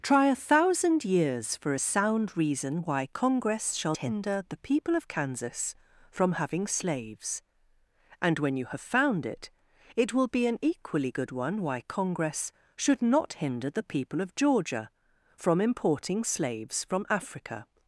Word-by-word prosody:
Try 275 0 +6
a - - +3
thousand 325 +2 +4
years 145 - +1
for 145 -2 -2
a - - -1
sound 210 +3 +2
reason 150 +1 0
why 135 -4 -1
Congress 240 - +1
shall 155 -1 -1
hinder 200 -2 -3
the - - -10
people 305 +4 0
of 335 -2 -1
Kansas 130 -6 -3 0.4
from 185 -2 +2
having 165 +5 -2
slaves, 125 - -2 0.8
and 165 -4 +3
when 140 -2 0
you 130 -1 -3
have - - -10
found 270 +3 +4
it, - - -9 0.5
it 235 +1 +2
will 260 0 +4
be 240 0 +1
an 235 -2 0
equally 165 - -1
good 130 +1 -5
one 165 +11 -3
why 130 -5 -2
Congress 175 - -2 0.2
should 280 -4 +3
not 250 - +2
hinder 135 -1 -3
the 220 - -2
people 145 - -4
of 190 -1 -5
Georgia 220 - +2 0.5
from 170 +1 +2
importing 210 - +1
slaves 115 - -1
from 185 +2 -2
Africa." 210 - -4
185 Hz, 155 wpm, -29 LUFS, -, 0.8 s, Try